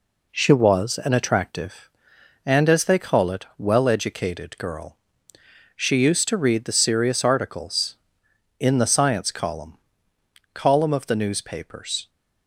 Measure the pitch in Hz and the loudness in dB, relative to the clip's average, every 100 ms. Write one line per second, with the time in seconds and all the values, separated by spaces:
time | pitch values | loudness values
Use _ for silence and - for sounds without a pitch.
0 | _ _ _ - - 135 110 92 110 - | _ _ _ -4 4 6 6 4 0 -4
1 | 139 123 - 104 90 - 90 - - _ | 0 0 2 -2 -2 -10 -12 -14 -20 _
2 | _ _ _ _ - 135 156 160 - 185 | _ _ _ _ 0 2 4 2 2 -2
3 | - 120 90 95 - - 104 113 131 110 | 2 0 2 -4 -12 -8 2 2 2 0
4 | 104 - 95 85 80 - 92 78 80 _ | -4 -6 -6 -6 -14 -10 -10 -10 -14 _
5 | _ _ _ _ _ - _ - - 135 | _ _ _ _ _ -20 _ -8 -2 2
6 | 135 170 - 214 131 113 120 - - 113 | 2 2 -2 0 0 0 -2 -2 0 0
7 | 120 127 120 131 110 - 80 - - - | 0 0 0 0 -2 -10 -8 -6 -6 -10
8 | _ _ _ _ _ _ 131 135 113 - | _ _ _ _ _ _ 0 2 2 2
9 | 143 104 - - 87 80 78 78 _ _ | 0 -2 -6 -6 -8 -8 -14 -20 _ _
10 | _ _ _ _ _ - 139 143 156 143 | _ _ _ _ _ -2 2 2 0 -2
11 | - 110 104 101 - 82 - - - - | -2 -2 -2 -6 -8 -14 -12 -16 -10 -12
12 | - _ _ _ | -12 _ _ _